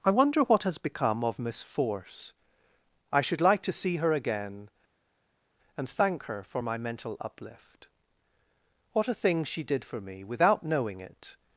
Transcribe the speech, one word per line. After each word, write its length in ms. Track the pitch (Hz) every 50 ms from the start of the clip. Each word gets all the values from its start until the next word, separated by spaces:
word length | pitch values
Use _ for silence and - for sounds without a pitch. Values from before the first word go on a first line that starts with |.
| -
I 60 | 190
wonder 320 | 196 226 277 285 285 311
what 220 | 277 - 233 196 -
has 160 | 190 165 -
become 440 | - - _ - 147 113 107 113 120
of 140 | 117 110
Miss 240 | - 120 117 113 -
Force., 720 | - - - - 135 113 104 95 - - - - - - _ _ _ _ _ _ _ _ _ _ _ _ _ _ _ _ -
I 80 | 143
should 200 | 143 - 185 147
like 200 | 165 180 208 196 -
to 80 | -
see 260 | - - - 185 175
her 160 | 156 160 165 156
again, 560 | 143 117 123 107 104 101 101 101 101 104 101 _ _ _ _ _ _ _ _ _ _ _ _ _ _ _ _ _ _ _ _ _
and 120 | - 135 120
thank 360 | - - 202 196 180 143 -
her 180 | - 110 101
for 200 | 95 - - 127
my 180 | 120 117 113 117
mental 360 | 117 117 117 113 - 120 107 -
uplift. 680 | - 110 _ - - 107 117 - - _ _ _ - _ _ _ _ _ _ _ _ _ _ _ _ _ _ _ _ _ _ _ _ _ _
What 140 | 220 214
a 60 | 254 220
thing 300 | - - 190 170 165 156
she 200 | - - 165 147
did 220 | - 143 127 -
for 160 | - - 113
me, 220 | 98 95 95 95 98
without 400 | 101 120 120 165 190 214 - -
knowing 360 | 156 160 143 120 107 95 92
it 380 | 92 - - _ - - - _ _ _ _